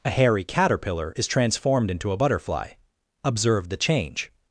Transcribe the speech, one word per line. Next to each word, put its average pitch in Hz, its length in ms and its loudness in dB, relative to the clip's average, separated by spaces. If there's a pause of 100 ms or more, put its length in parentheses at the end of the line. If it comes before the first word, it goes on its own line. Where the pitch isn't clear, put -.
A 139 60 -2
hairy 113 340 4
caterpillar 90 720 -2
is 117 100 -4
transformed 120 640 0
into 92 220 -4
a 95 40 -2
butterfly. 92 580 -2 (520)
Observe 110 440 2
the - 120 -6
change. 113 500 -2 (200)